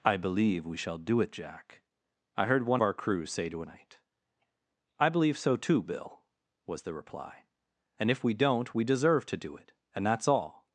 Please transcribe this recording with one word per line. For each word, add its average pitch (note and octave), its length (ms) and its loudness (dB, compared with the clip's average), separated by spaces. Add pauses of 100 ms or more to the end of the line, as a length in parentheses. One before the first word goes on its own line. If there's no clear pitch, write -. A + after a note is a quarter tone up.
'I G#2 140 4
believe F#2 480 2
we D#2+ 120 -8
shall E2 200 -6
do G#2+ 240 0
it F2+ 120 -2
Jack,' - 520 -16 (560)
I G2 100 2
heard C3 180 2
one B2 160 2
our G2+ 120 4
crew F#2 320 0
say E2+ 240 -4
to E2 160 -8
night. - 340 -20 (1000)
'I D3+ 120 4
believe D#3+ 260 2
so C3 180 2
too, A#2+ 280 2
Bill,' - 400 -10 (420)
was D#2+ 180 -8
the F2 100 -8
reply; - 500 -12 (560)
'and A2 100 0
if C3 140 0
we A#2 100 2
don't, B2 400 0
we A#2 100 0
deserve C3+ 440 2
to F#2+ 100 -6
do D2+ 180 -10
it, - 160 -20 (240)
and G2 100 -2
that's A2+ 220 0
all.' A2 480 0